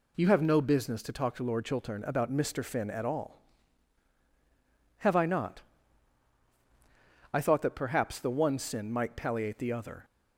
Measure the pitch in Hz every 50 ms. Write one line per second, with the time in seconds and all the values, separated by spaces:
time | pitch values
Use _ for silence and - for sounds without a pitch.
0 | _ _ _ - 175 185 208 147 151 156 156 156 135 123 147 135 - - 117 110
1 | - - 123 - 139 123 - - 123 120 113 113 113 - 143 123 - - 107 104
2 | 107 147 131 131 120 117 135 143 143 - - - 123 - - 123 104 104 - 110
3 | 110 120 151 143 - - - - _ _ _ _ _ _ _ _ _ _ _ _
4 | _ _ _ _ _ _ _ _ _ _ _ _ _ _ _ _ _ _ _ _
5 | - 208 175 180 165 165 185 160 110 90 - - - _ _ _ _ _ _ _
6 | _ _ _ _ _ _ _ _ _ _ _ _ _ _ _ _ _ _ _ _
7 | _ _ _ _ - - - 147 143 - 156 143 - 127 - - 139 120 147 156
8 | 113 - - - - 131 123 139 156 151 135 131 - - - 113 104 107 117 120
9 | 120 113 - - - 135 117 113 110 107 104 - 127 120 117 120 107 - - -
10 | - _ _ _ _ _ _